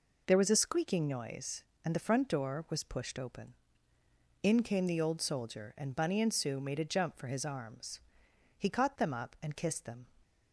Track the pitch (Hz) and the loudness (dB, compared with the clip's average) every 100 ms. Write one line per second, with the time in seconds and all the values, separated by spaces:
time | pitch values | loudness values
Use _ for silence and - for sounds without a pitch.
0 | _ _ - 190 196 214 - 349 330 185 | _ _ 4 6 6 4 4 0 0 0
1 | 147 131 110 - - - _ _ 160 165 | 0 -2 -6 -10 -10 -12 _ _ -2 -2
2 | - 233 269 151 135 139 165 156 - 127 | 2 2 4 0 0 -4 -4 -6 -4 -6
3 | - - 123 - 120 - _ _ _ _ | -6 -8 -8 -10 -16 -18 _ _ _ _
4 | _ _ _ _ 190 233 226 196 180 165 | _ _ _ _ 4 4 4 2 2 2
5 | 160 160 - 139 117 117 107 - 143 131 | 0 0 -2 -2 -4 -8 -12 -8 -6 -2
6 | 160 202 226 - 147 135 139 143 156 190 | 0 2 2 2 -2 -2 -2 -2 0 0
7 | 165 - 131 135 151 135 113 120 - - | 0 -4 -6 -4 -4 -6 -10 -12 -12 -12
8 | _ _ _ _ _ _ 196 - 277 - | _ _ _ _ _ _ -2 2 0 2
9 | 185 120 120 - 151 - 165 - - 120 | -2 0 -6 -8 -8 -4 -4 -4 -8 -14
10 | 123 _ _ _ _ | -16 _ _ _ _